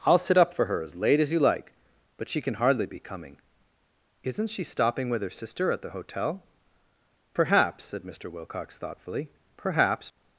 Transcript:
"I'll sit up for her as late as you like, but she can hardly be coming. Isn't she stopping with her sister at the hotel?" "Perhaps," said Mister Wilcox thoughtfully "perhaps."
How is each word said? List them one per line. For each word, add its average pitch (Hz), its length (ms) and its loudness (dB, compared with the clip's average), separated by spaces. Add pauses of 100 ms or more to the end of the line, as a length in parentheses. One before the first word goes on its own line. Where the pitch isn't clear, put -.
"I'll 165 120 8
sit 180 200 4
up 175 160 6
for 117 120 2
her 92 160 0
as 80 140 -10
late 113 240 4
as 147 120 2
you 165 80 0
like, 117 340 2 (440)
but - 100 -8
she 156 140 -4
can 123 140 -4
hardly 117 300 2
be 87 140 -12
coming. 80 400 -14 (840)
Isn't 208 260 -4
she - 140 -6
stopping 123 460 0
with 117 120 0
her 98 80 -4
sister 170 420 -4
at 107 120 -4
the 87 80 -8
hotel?" 101 520 -6 (920)
"Perhaps," 160 480 2
said 90 200 -8
Mister 92 240 -12
Wilcox 85 520 -10
thoughtfully 98 500 -8 (280)
"perhaps." 143 560 0 (240)